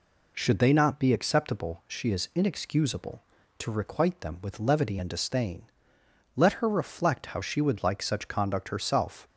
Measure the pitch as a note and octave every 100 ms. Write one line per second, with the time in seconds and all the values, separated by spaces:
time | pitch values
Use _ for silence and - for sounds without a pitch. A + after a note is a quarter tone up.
0 | _ _ _ - - G#2 B2 D3+ D3 C3+
1 | C3 A2+ - D3+ - G#2+ E2+ E2 _ -
2 | A#2+ F#2+ - E3+ G3 - - D3 C#3+ A2
3 | - - _ _ _ _ - G#2+ G2+ -
4 | F3 - D#2+ E2 G2 - A2 D#3 A#2 F#2+
5 | F2+ - - C3 G#2+ E2+ - _ _ _
6 | _ _ _ - F3 - A3+ G#3 - -
7 | E3+ C3 - - - D3 D3 A2 F#2 G2
8 | - G#2+ - - G2+ G2 - G#2 - C3
9 | F2+ - -